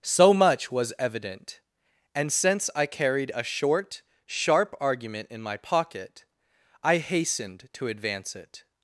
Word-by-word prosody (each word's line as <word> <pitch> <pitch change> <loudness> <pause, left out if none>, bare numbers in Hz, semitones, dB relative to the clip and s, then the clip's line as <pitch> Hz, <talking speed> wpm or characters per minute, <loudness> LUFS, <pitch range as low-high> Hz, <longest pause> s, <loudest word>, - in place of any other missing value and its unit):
So 185 +3 +8
much 190 -8 +4
was 120 -2 -2
evident; 105 -6 -7 0.5
and 145 0 -1
since 190 +6 +3
I 150 0 +2
carried 135 -2 -1
a 120 - -4
short, 165 - -1 0.2
sharp 200 -1 +2
argument 115 -6 -4
in 115 -1 -13
my 105 -1 -6
pocket, 165 - -3 0.6
I 165 +2 +4
hastened 160 - -3
to 130 - -6
advance 105 -3 -5
it. - - -18
135 Hz, 135 wpm, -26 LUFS, 110-165 Hz, 0.6 s, So